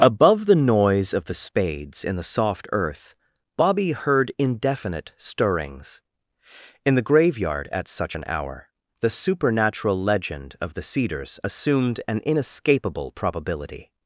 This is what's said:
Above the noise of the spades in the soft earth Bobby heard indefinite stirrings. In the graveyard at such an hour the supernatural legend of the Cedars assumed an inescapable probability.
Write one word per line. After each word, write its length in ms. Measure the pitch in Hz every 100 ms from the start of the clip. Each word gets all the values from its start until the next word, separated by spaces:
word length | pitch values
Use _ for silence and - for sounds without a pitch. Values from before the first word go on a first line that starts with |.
Above 460 | 131 107 160 214 202
the 80 |
noise 580 | 175 131 107 101 98 95
of 120 | 95
the 80 | -
spades 680 | 90 - 107 90 73 73 -
in 120 | -
the 80 | 92
soft 440 | 85 - 107 98 -
earth 420 | 104 82 73 - _ _ _ _
Bobby 360 | - 175 196 190
heard 400 | 147 - 135 127 -
indefinite 720 | 135 113 135 135 101 80 -
stirrings. 840 | _ - - 110 87 71 67 71 - _ _ _ _ _ - - _
In 120 | -
the 80 | 127
graveyard 680 | 113 151 170 120 85 71 71
at 160 | 92 87
such 280 | - 82
an 100 | 78
hour 440 | - 80 69 67 _ _ _ _
the 80 | 117
supernatural 920 | - - 185 131 113 107 - 110 95
legend 540 | 98 104 - 76 69 -
of 140 | 87
the 80 | 85
Cedars 580 | - 139 113 73 69 -
assumed 560 | - - 151 139 123 113 -
an 120 | 110
inescapable 880 | - 156 - - - 139 98 73 69
probability. 760 | - 95 80 76 78 71 - - _